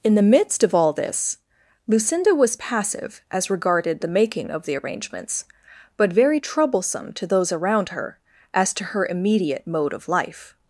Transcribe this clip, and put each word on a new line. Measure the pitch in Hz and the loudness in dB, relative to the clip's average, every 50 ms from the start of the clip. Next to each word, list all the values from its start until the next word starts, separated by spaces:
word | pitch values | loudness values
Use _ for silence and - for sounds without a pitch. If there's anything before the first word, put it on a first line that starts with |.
| - | 4
In | 220 214 | 4 4
the | 214 | 6
midst | 202 202 240 311 415 - - - 240 | 6 6 6 6 4 2 2 0 2
of | 180 190 | 4 4
all | 175 165 156 143 | 4 4 4 2
this | - - - - - - - - _ _ _ _ _ _ _ _ _ _ | 0 -6 -4 -4 -4 -4 -6 -6 _ _ _ _ _ _ _ _ _ _
Lucinda | - 220 220 214 - 330 339 359 415 370 | 0 0 2 2 0 -2 2 4 4 4
was | 285 262 226 - | 4 4 2 2
passive | - - - 254 220 202 - - - - - - - _ _ | -6 -6 -4 -4 -2 -2 -4 -6 -8 -10 -12 -12 -16 _ _
as | - 185 180 - | -6 -6 -2 -2
regarded | 196 175 - 185 175 170 170 165 160 - | -4 -2 0 0 0 2 0 -2 -4 -4
the | - | -4
making | 165 175 196 220 220 - 170 - - | -2 2 2 2 2 0 -8 -8 -6
of | - 160 - | -8 -8 -6
the | - 139 | -6 -6
arrangements, | 139 - 139 - - - - - 90 - - - - - _ _ _ _ _ - - - _ _ | -6 -6 -8 -10 -10 -12 -12 -12 -12 -10 -8 -8 -8 -8 _ _ _ _ _ -20 -20 -20 _ _
but | - 214 190 | 0 0 4
very | 170 214 254 285 311 | 4 4 4 4 2
troublesome | 294 285 - - 311 311 285 254 190 180 - - - - - - | 0 -2 -2 0 0 2 2 2 -2 -2 -4 -6 -8 -10 -12 -10
to | - 196 | -10 -4
those | 170 196 190 180 - | 0 0 0 2 0
around | 180 160 170 190 220 214 185 - | -2 -2 -2 0 0 0 0 -2
her | 175 143 - - - _ _ _ _ _ _ _ | -6 -8 -8 -10 -12 _ _ _ _ _ _ _
as | - 190 190 190 - | 0 0 0 0 -2
to | - 202 | -6 -10
her | 175 - 202 185 | -6 -4 -4 -4
immediate | - 180 180 185 208 214 208 185 147 135 - _ | -2 -2 -2 0 2 2 2 0 -2 -4 -6 _
mode | 170 165 160 147 143 | -4 -2 -2 -2 -2
of | 131 - - - | -4 -6 -6 -2
life. | 151 156 - - - - - - _ _ _ | -2 -2 -2 -4 -12 -20 -20 -20 _ _ _